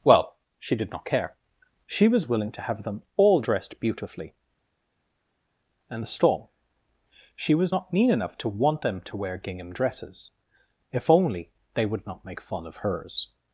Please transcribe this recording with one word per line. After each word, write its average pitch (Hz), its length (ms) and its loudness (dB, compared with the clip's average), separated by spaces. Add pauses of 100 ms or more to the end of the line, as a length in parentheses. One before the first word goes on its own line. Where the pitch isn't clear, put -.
Well, 107 320 6 (240)
she - 160 -2
did 110 160 -6
not 85 140 -12
care. 101 300 -2 (500)
She - 220 2
was 226 200 2
willing 110 260 -2
to - 80 -12
have 104 220 -6
them 107 200 -8 (140)
all 196 240 6
dressed 107 380 -4
beautifully; 98 540 -6 (1600)
and 113 120 -6
the - 40 -4
storm 104 420 0 (880)
she - 180 2
was 175 200 2
not - 220 -4
mean 226 160 4
enough 113 280 0
to - 120 -4
want 135 320 0
them 98 200 -4
to - 160 -12
wear 95 200 -6
gingham 90 340 -10
dresses, - 600 -6 (600)
if - 180 -2
only 160 420 4 (220)
they 113 120 0
would 107 200 -4
not 98 200 -14
make 92 160 -12
fun 85 240 -10
of 80 120 -14
hers. - 520 -4 (240)